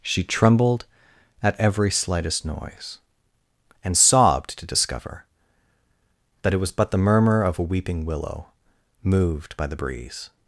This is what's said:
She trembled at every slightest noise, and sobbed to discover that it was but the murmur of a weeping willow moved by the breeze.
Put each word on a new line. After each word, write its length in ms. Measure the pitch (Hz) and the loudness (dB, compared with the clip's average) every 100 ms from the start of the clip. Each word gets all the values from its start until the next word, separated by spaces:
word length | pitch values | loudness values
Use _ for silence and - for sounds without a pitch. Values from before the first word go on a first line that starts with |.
She 220 | - - | -4 -4
trembled 600 | 90 - 113 117 123 123 - _ _ _ _ _ | -4 2 4 6 2 0 -6 _ _ _ _ _
at 160 | 104 - | -2 2
every 320 | 107 98 101 | 0 2 0
slightest 540 | - - 87 82 - | 0 -2 -2 -2 -6
noise, 540 | 80 - - - - - _ _ _ _ _ _ _ _ | -6 -8 -12 -14 -18 -18 _ _ _ _ _ _ _ _
and 140 | 92 85 | -2 2
sobbed 600 | - 131 110 67 - - | 4 6 6 4 -4 -16
to 80 | |
discover 600 | 80 62 - 64 - - _ _ _ _ _ _ _ _ _ _ _ _ | -6 -4 -4 -6 -10 -18 _ _ _ _ _ _ _ _ _ _ _ _
that 120 | 101 | -2
it 40 | 92 | 0
was 140 | 92 | -2
but 200 | - 107 | -2 0
the 60 | 95 | 2
murmur 460 | 98 107 113 110 | 4 4 4 4
of 160 | 95 85 | 0 -2
a 40 | |
weeping 420 | 85 92 92 85 | -2 -2 -2 -6
willow 440 | 80 76 - - - _ _ _ _ _ | -4 -6 -6 -10 -16 _ _ _ _ _
moved 520 | 95 95 90 76 - - | 2 4 2 0 -8 -6
by 100 | 73 | -6
the 80 | |
breeze. 580 | 76 67 60 58 - - _ | -4 -8 -8 -12 -16 -18 _